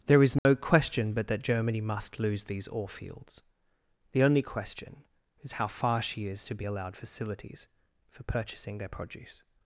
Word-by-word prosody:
There 145 -1 +10
is 135 -1 +6
no 140 -1 +6
question 135 -6 +3
but 110 -1 -2
that 110 +2 -2
Germany 115 -3 +1
must 105 -1 -4
lose 105 -2 -1
these 100 -1 -6
ore 110 -4 -6
fields. - - -13 0.7
The 130 - +5
only 140 +1 +7
question 130 +5 -8 0.4
is 140 -3 -6
how 105 - -1
far 115 +3 0
she 110 -1 -3
is 100 +1 -5
to - - -6
be 105 -1 -7
allowed 95 -2 -6
facilities 110 -2 -6 0.4
for - - -19
purchasing 110 -3 -4
their 95 -2 -8
produce. 100 - -12
110 Hz, 175 wpm, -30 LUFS, 105-130 Hz, 0.7 s, There